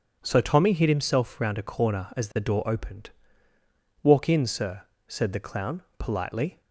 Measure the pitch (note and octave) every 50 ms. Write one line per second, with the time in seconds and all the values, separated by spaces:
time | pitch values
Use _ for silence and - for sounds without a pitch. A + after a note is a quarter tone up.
0 | _ _ _ _ - - - B2+ - - - D3 F3 G#3+ G3+ D#3 E3 D3+ D3+ D3
1 | - - - C3 A#2 - - - A#2+ G#2+ G#2 G2+ G2 - - - A#2+ A2 G#2 F#2+
2 | F#2+ - - B2+ A2+ G#2 - A2+ G2+ - G#2 G#2 - A2+ A2+ A2 - - G2 G2+
3 | - - - _ _ _ _ _ _ _ _ _ _ _ _ _ _ _ _ _
4 | - D3 D3 C3 - - E3 D#3 C3 A2+ - - A2+ F#2+ F#2 G2 - _ _ _
5 | _ _ - - A#2+ G2+ F#2 G2 - - - G#2 F#2+ A2 D#3+ F#3 _ _ _ _
6 | - - A2 F#2 F2 - - A2 C3+ F3+ - _ _ _